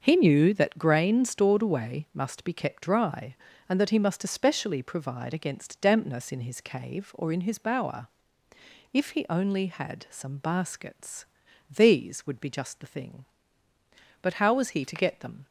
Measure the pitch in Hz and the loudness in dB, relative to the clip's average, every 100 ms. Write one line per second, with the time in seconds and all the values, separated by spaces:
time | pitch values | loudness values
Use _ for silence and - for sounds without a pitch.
0 | - 359 208 143 165 208 156 - 160 156 | 6 6 8 8 6 4 0 0 2 4
1 | 180 233 247 - 196 208 220 143 113 135 | 4 2 0 2 4 4 2 -2 -4 -8
2 | 156 151 131 - - 165 147 - 160 214 | -8 -8 -8 -6 -8 -4 -6 -6 0 0
3 | 202 - 113 - - - - 185 202 220 | 0 -4 -12 -18 -20 -20 -4 0 2 4
4 | 202 - - - 269 - 214 143 - 175 | 2 -2 -8 0 0 2 -4 -4 -4 -6
5 | 139 123 123 156 147 135 - - 196 220 | -6 -8 -8 -6 -6 -8 -12 2 4 4
6 | 208 123 - 131 120 117 - 127 123 147 | 2 -8 -8 -8 -8 -10 -12 -12 -8 -10
7 | 202 - 160 170 180 214 220 254 170 - | -10 -6 -2 -2 -2 -4 -4 -2 -4 -8
8 | - _ _ _ _ - - - _ - | -14 _ _ _ _ -20 -20 -20 _ -2
9 | - 311 - 165 196 196 190 - 127 - | -2 -6 -2 -2 0 0 -4 -6 -10 -10
10 | - - 135 139 156 180 175 - - - | -16 -14 -10 -6 -2 -2 -4 -8 -16 -16
11 | - - - _ _ _ _ 151 226 151 | -18 -16 -18 _ _ _ _ 6 8 8
12 | - - - 127 143 147 131 - - - | 0 -10 -10 -8 -8 -8 -10 -14 -14 -12
13 | 127 123 131 _ _ _ _ _ _ _ | -12 -16 -20 _ _ _ _ _ _ _
14 | _ _ 185 - 208 254 254 156 135 160 | _ _ -6 0 2 2 0 -4 -6 -2
15 | 180 - - - 139 | -2 -2 -16 -16 -20